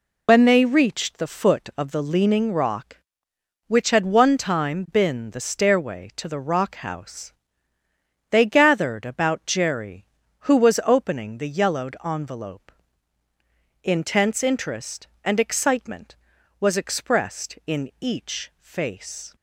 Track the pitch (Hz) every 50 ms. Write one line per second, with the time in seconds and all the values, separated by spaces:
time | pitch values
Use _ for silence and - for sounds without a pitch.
0 | _ _ _ _ _ - 233 233 240 247 247 247 254 240 254 311 285 214 - -
1 | - - _ - 165 - - - - 208 156 - _ - _ - 147 139 - 151
2 | 143 147 160 180 196 208 214 214 226 226 185 160 135 117 107 107 - _ - _
3 | _ _ _ _ _ _ _ _ _ _ _ _ _ _ 214 240 - - 240 220
4 | 185 190 196 226 254 277 277 262 - 202 180 160 151 143 147 180 190 - - 214
5 | 202 165 131 120 113 110 101 127 - - - - 196 202 202 180 147 120 95 90
6 | 92 104 _ - - 165 170 143 131 147 170 180 196 - - - - 104 90 85
7 | 104 - - - - - _ _ _ _ _ _ _ _ _ _ _ _ _ _
8 | _ _ _ _ _ _ - 220 240 220 - 285 294 302 294 214 170 127 113 110
9 | - 123 127 - 165 160 160 - _ - - 185 175 165 143 117 107 101 90 95
10 | _ _ _ _ _ _ _ _ - - 285 254 226 233 214 - - - 247 269
11 | _ - 156 127 107 104 113 117 147 147 143 175 202 196 160 135 127 131 - -
12 | - 170 160 156 151 131 131 117 110 98 90 87 _ - _ _ _ _ _ _
13 | _ _ _ _ _ _ _ _ _ _ _ _ _ _ _ _ _ 190 180 165
14 | 160 - - 208 202 214 214 - - 262 262 254 - 160 120 110 - - - -
15 | - _ _ _ _ 185 208 202 226 - - - - 285 254 240 _ - 208 87
16 | - _ - _ _ _ _ _ _ _ _ _ 196 202 175 196 - - - -
17 | _ - 247 202 107 - - - - - - - _ - 156 147 139 - _ _
18 | - 254 220 139 _ - - - - - _ _ _ _ - 190 160 120 92 -
19 | - - - - - - _ _